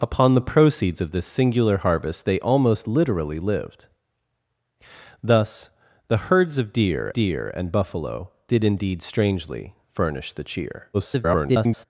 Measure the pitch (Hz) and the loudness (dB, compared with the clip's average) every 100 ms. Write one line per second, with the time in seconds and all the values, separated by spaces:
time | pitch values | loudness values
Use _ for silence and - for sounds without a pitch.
0 | - - 131 127 123 156 156 - 95 82 | -4 2 4 4 4 4 4 4 -2 -2
1 | 85 90 - - 127 117 113 98 92 82 | -4 -4 -4 0 2 4 2 2 2 0
2 | 78 82 - 95 107 135 127 107 - 123 | -2 -4 -2 -2 2 2 4 2 0 0
3 | 160 90 76 78 95 95 50 - - _ | 0 0 -2 -4 -2 -4 -6 -16 -20 _
4 | _ _ _ _ _ _ _ _ - - | _ _ _ _ _ _ _ _ -20 -20
5 | - - 110 113 104 - - _ _ _ | -20 -10 2 2 2 -6 -16 _ _ _
6 | _ 113 - 185 175 143 107 120 101 69 | _ -4 2 2 2 -2 -2 0 0 0
7 | 52 120 101 71 53 - 90 82 - 90 | -4 -2 -2 -2 -6 -6 -2 -2 -2 -4
8 | 69 58 90 _ _ 117 107 98 98 87 | -6 -8 -12 _ _ 2 2 0 -2 -4
9 | - - 104 95 - 60 50 _ _ - | -4 0 0 0 -4 -10 -12 _ _ -2
10 | 85 69 - - 73 - 80 - - 101 | -2 -2 -10 -12 -8 -8 -8 -12 -4 -4
11 | - 135 117 87 71 127 113 110 | -2 -4 0 0 2 2 2 0